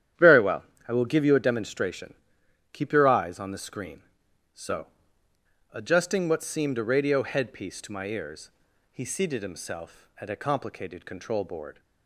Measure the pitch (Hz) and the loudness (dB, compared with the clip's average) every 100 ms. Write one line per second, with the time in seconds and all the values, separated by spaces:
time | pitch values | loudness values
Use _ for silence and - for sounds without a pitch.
0 | _ _ 170 139 98 76 - _ - 120 | _ _ 10 10 6 -2 -8 _ -4 -2
1 | 120 156 143 139 120 120 101 - 98 - | 2 2 4 4 4 -2 -6 -4 -6 -6
2 | - - _ _ _ _ _ - 143 147 | -16 -20 _ _ _ _ _ -10 0 4
3 | 139 117 87 90 95 98 - 107 87 71 | 6 4 0 -10 -10 -10 -12 -12 -12 -16
4 | _ _ _ _ _ - - 87 - _ | _ _ _ _ _ -18 -8 -8 -8 _
5 | _ _ _ _ _ _ _ 113 104 170 | _ _ _ _ _ _ _ -14 0 0
6 | 170 196 170 160 - 156 143 120 110 135 | 2 -2 0 -2 -2 -4 -2 -2 0 0
7 | 143 139 120 143 123 - 95 - - 101 | 2 0 0 -4 -4 -8 -12 -12 -12 -8
8 | 98 110 76 78 - _ _ _ _ - | -6 -6 -8 -14 -20 _ _ _ _ -12
9 | 127 - 190 127 98 82 - 87 85 - | -10 -4 -4 -4 -8 -12 -10 -10 -10 -18
10 | _ - 104 104 147 139 107 - 92 87 | _ -16 -10 -6 -4 -4 -4 -12 -12 -12
11 | - 92 - 107 87 85 73 - _ _ | -14 -14 -6 -6 -6 -10 -12 -18 _ _